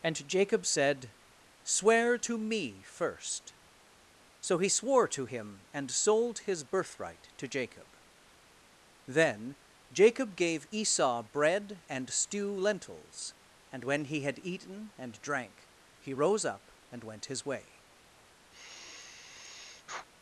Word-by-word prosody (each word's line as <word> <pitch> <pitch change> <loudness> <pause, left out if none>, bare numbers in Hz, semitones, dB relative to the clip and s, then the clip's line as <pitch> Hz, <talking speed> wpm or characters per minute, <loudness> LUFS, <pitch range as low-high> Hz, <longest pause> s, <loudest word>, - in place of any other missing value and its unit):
And 160 -3 -2
Jacob 195 +7 +2
said, 140 -5 +2 0.5
Swear 230 +4 +5
to 235 0 -2
me 220 - -3
first; - - -5 0.8
so 185 - +1
he 195 +3 +2
swore 250 +6 +5
to 135 -2 -4
him, 105 -7 -11
and 140 -3 -6
sold 215 - +3
his 185 -7 -3
birthright 185 +5 -6
to - - -8
Jacob. - - -7 1.1
Then 130 -3 +2 0.4
Jacob 225 -1 +5
gave 165 -4 0
Esau 195 - +3
bread 170 - 0
and 130 -3 -6
stew 200 +7 0
lentils, 195 -1 -4 0.4
and 130 -2 -11
when 145 +3 0
he 150 0 -4
had 140 0 -3
eaten 190 +3 -10
and 120 -4 -13
drank, 135 -7 -6 0.3
he 135 - -9
rose 195 +10 +2
up - - -6 0.2
and 120 -1 -14
went 110 -2 -11
his 130 -6 -6
way. - - -8
160 Hz, 120 wpm, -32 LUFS, 130-205 Hz, 1.1 s, Swear